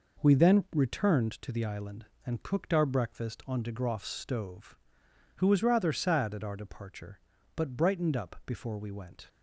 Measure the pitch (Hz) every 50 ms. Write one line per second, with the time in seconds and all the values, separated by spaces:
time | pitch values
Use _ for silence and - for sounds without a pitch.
0 | _ _ _ - - 147 143 131 160 180 196 208 190 _ - 151 139 - - -
1 | - 202 175 131 113 110 - - - - 113 117 113 107 104 104 101 101 101 107
2 | 110 - _ _ _ 123 120 - _ - 196 196 - _ 170 156 156 139 127 131
3 | 120 - _ - 117 113 - - - - 127 123 110 120 113 117 127 120 113 104
4 | - - - - - - 131 113 104 90 90 98 - - - _ _ _ _ _
5 | _ _ _ _ _ _ _ - 180 196 202 180 220 240 240 226 185 165 139 -
6 | - 190 170 147 117 104 104 104 104 104 101 98 104 - - - 104 98 - -
7 | 82 87 98 _ _ _ _ _ _ _ _ - 160 139 127 120 160 190 196 170
8 | 175 165 143 120 92 - - - - - 120 - - 117 107 104 104 104 98 101
9 | 92 80 69 - - - _ _